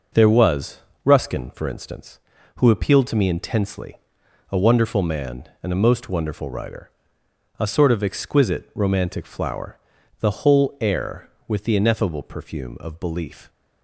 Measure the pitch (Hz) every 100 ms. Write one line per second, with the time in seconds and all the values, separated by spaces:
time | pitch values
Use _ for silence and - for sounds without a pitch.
0 | _ - 110 113 101 71 71 - _ _
1 | 135 139 - 73 64 - 73 57 - 53
2 | - - _ _ _ - 120 107 - 139
3 | 127 110 95 85 - 110 98 - 50 -
4 | _ _ _ _ _ 92 101 117 113 104
5 | 87 76 65 62 - _ 92 90 113 123
6 | - 90 78 73 73 60 50 50 - _
7 | _ _ _ _ _ _ 107 - 143 110
8 | 101 - - 143 110 78 - - 98 95
9 | 90 - - - 76 52 50 - _ _
10 | _ _ 110 - 147 143 139 - 110 82
11 | 50 - - _ - 104 - 101 110 110
12 | 98 76 - - - 76 64 - 82 78
13 | 87 82 76 - - _ _ _